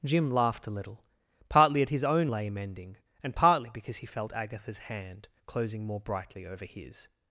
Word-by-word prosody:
Jim 150 -1 +2
laughed 120 -2 +1
a - - -6
little, 100 +2 -10 0.5
partly 150 -2 +7
at 135 - +1
his 145 -1 -1
own 155 +1 +3
lame 105 -4 -4
ending, 95 -1 -10 0.3
and 135 -3 -6
partly 165 -8 +5
because 115 -1 -8
he - - -13
felt 110 0 -7
Agatha's 110 -1 -8
hand 100 -2 -11 0.2
closing 110 -2 -5
more 105 -1 -6
brightly 95 -2 -8
over 95 0 -11
his. - - -15
110 Hz, 180 wpm, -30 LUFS, 100-135 Hz, 0.5 s, partly